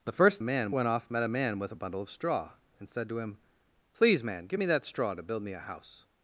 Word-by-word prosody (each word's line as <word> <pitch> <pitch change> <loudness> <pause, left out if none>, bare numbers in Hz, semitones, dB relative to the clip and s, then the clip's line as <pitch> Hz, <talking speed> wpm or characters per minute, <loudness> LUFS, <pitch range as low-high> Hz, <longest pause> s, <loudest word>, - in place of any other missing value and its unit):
The - - -5
first 200 +3 +6
man 120 -3 0
went 125 -3 +2
off 115 0 -1
met 115 0 0
a - - +1
man 120 -3 0
with 100 0 -5
a - - -14
bundle 95 0 -5
of 100 - -11
straw, - - -2 0.3
and 100 - -16
said 115 0 -6
to 115 - -4
him: 110 -2 -7 0.5
"Please, 210 - +6
man, 90 -6 -6
give 190 - -3
me 195 - +1
that 155 -5 +3
straw 100 - -2
to 90 - -10
build 110 +5 -5
me 100 -2 -7
a 90 - -10
house." - - -13
115 Hz, 270 wpm, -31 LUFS, 100-130 Hz, 0.5 s, first